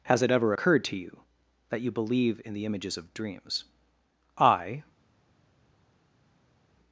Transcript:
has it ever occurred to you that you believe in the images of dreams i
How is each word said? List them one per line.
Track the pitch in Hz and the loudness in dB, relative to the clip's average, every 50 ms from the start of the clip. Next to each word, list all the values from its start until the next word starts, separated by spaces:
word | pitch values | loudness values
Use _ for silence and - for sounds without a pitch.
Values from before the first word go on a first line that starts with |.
| _ | _
has | - 127 117 | 2 2 2
it | 123 117 | 4 2
ever | 127 127 113 110 | 2 2 2 0
occurred | 104 - - 180 170 127 - | 0 2 2 4 4 4 2
to | - 104 | -2 -8
you | 98 87 85 - - _ _ _ _ _ _ _ _ _ _ | -8 -10 -12 -16 -20 _ _ _ _ _ _ _ _ _ _
that | 120 113 | -8 -4
you | 123 123 | -4 -4
believe | 107 117 110 107 123 127 123 117 104 107 - | -4 -4 -2 0 0 2 2 0 0 -4 -10
in | 117 | -10
the | 101 104 107 | -8 -6 -4
images | 107 107 95 101 95 - 90 | -4 -4 -6 -6 -8 -8 -10
of | 82 87 _ | -12 -14 _
dreams | - 110 104 92 - _ - - - - _ _ _ _ _ _ _ _ _ _ _ _ _ _ | -10 -10 -8 -10 -12 _ -8 -8 -8 -8 _ _ _ _ _ _ _ _ _ _ _ _ _ _
i | - 143 123 107 87 87 92 120 151 - _ _ _ _ _ _ _ _ _ _ _ _ _ _ _ _ _ _ _ _ _ _ _ _ _ _ _ _ _ _ _ _ _ _ _ _ _ _ _ _ _ | 4 6 6 6 4 0 -10 -10 -12 -14 _ _ _ _ _ _ _ _ _ _ _ _ _ _ _ _ _ _ _ _ _ _ _ _ _ _ _ _ _ _ _ _ _ _ _ _ _ _ _ _ _